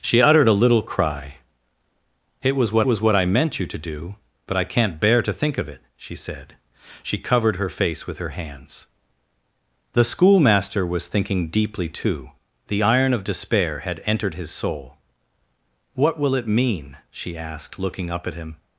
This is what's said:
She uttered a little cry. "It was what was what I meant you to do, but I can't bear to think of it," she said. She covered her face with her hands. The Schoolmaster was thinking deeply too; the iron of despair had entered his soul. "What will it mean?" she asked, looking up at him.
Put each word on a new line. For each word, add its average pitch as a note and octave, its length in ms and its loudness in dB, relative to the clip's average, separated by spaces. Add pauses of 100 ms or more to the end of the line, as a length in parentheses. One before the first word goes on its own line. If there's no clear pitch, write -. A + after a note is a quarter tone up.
She A#2+ 200 4
uttered D3 260 6
a G#2 140 6
little A#2 200 6
cry. D2 540 -4 (1040)
"It C3+ 140 2
was A#2+ 160 2
what A2 160 4
was G#2 160 2
what G#2+ 160 4
I F#2 100 4
meant B2 320 0
you F2+ 80 -2
to - 140 -10
do, D#2+ 340 -8 (320)
but F#2+ 100 -4
I F#2 80 0
can't F#2 360 -2
bear A2 240 4
to G2 100 -2
think D3+ 240 -2
of D#2 100 -4
it," C#2 140 -14 (140)
she - 180 -14
said. C#2+ 420 -12 (460)
She - 160 -4
covered A2+ 380 2
her F#2 140 -2
face E2+ 360 -2
with E2+ 140 -8
her E2+ 100 -4
hands. D2 560 -12 (1080)
The A#2+ 100 6
Schoolmaster A2+ 840 4
was E2+ 220 -2
thinking G2 400 -2
deeply G2+ 420 -2
too; D#2 400 -4 (380)
the G#2 160 -2
iron B2+ 280 2
of G#2 120 -2
despair F2+ 560 -2
had F2 260 -8
entered G#2 300 -2
his E2 160 -8
soul. D2 460 -6 (960)
"What D3 260 0
will C3+ 160 2
it A#2+ 120 -2
mean?" G#2 500 0 (120)
she - 260 -10
asked, D#2+ 440 -10
looking F2+ 320 -4
up E2+ 160 -4
at E2+ 80 -8
him. D#2+ 220 -10 (220)